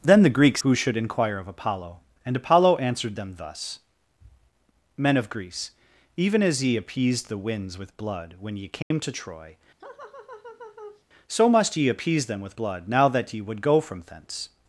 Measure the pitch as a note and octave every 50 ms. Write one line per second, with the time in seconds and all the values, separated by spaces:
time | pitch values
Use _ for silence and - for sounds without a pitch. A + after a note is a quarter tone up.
0 | - D3 G3 G#3+ G3 D3 A2+ B2+ C#3+ C#3+ - - - C#3 B2+ - - C3+ A2 A2+
1 | A2+ A2 - - A#2 G#2+ G#2 G2 F#2 G2 G2 - - A2 G2+ F#2+ F2 E2+ E2+ E2+
2 | _ _ _ _ _ B2+ B2+ B2+ - - D#3+ F3 F3+ F#3 F3 C#3 C3+ B2 A#2+ -
3 | - A2+ G2+ A2 G2+ F#2+ F#2 E2 E2+ D2+ D2 - - - - - _ _ _ _
4 | _ _ _ _ - - _ _ _ _ _ _ _ _ _ _ _ _ _ -
5 | C#3 C#3+ C#3 C3 A2+ - - A2+ F#2 F2+ - - - - _ _ _ _ _ _
6 | _ _ _ - F3 G3+ G#3 A3 G3+ F3+ D3+ B2+ C3+ C3 A#2+ G#2+ F2 - - B2+
7 | B2+ B2 B2 A#2+ - - G#2+ G2+ F#2+ A2+ A2+ G#2+ G2 F#2+ F2 F#2+ G2 - _ -
8 | G#2+ G#2+ G2+ F2 E2+ E2+ F2 F#2 G2 G#2+ G#2 G2+ G2 F#2 - - - _ D#3 D#3
9 | - D3 A#2+ - - - E2+ D#2+ D#2+ D2+ - _ _ _ _ _ G4 C#5 B4 C#5
10 | C#5 G#4 C#5 C5+ G#4+ C5 B4 G#4+ B4 A#4 A4 _ A#4+ A4 _ A4+ G#4+ G#4 G#4 _
11 | _ _ _ _ _ _ - - A3+ A#3 A#3 A3 G3+ - - D#3+ C#3+ B2+ A2 -
12 | - E3+ E3 D3+ B2+ A2 G#2+ G2 G2 G2 - - A2+ G#2 F#2 F2+ F2 G2 A#2+ C3
13 | C#3 C#3 B2 B2 A2 - - G#2+ G2+ G2+ A2 G#2 - D3 D3+ D#3+ D#3 - G2 F2+
14 | E2 - E2 D#2+ C#2+ - - - - - _ _ _